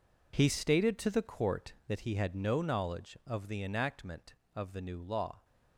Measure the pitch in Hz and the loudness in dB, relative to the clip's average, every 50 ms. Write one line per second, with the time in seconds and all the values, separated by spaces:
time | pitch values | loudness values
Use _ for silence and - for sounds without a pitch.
0 | _ _ _ _ _ _ - - 143 143 - - - - 151 165 196 226 202 - | _ _ _ _ _ _ 4 6 6 6 6 0 4 4 4 6 6 4 2 2
1 | - 220 196 226 - - - - 117 98 90 - - - - - _ - 107 - | -2 2 2 2 0 0 -4 0 0 0 0 0 -6 -14 -20 -18 _ -4 -4 -2
2 | - 120 104 101 104 90 87 98 98 104 120 151 175 165 131 104 95 87 87 87 | -2 -2 0 2 0 0 0 -2 0 2 2 2 2 0 0 0 0 0 -4 -6
3 | 92 - - - _ 131 120 104 98 101 107 101 98 95 101 110 127 143 - - | -8 -12 -20 -18 _ -6 -6 -6 -4 -4 -4 -4 -4 -2 -2 0 -2 -2 -4 -8
4 | - 92 82 - _ - - _ _ _ _ 107 101 95 95 95 92 90 90 87 | -10 -10 -10 -10 _ -20 -20 _ _ _ _ -8 -8 -6 -6 -6 -6 -4 -6 -6
5 | 87 92 110 110 92 - - - _ _ _ _ _ _ _ | -6 -2 -2 -2 -2 -2 -6 -14 _ _ _ _ _ _ _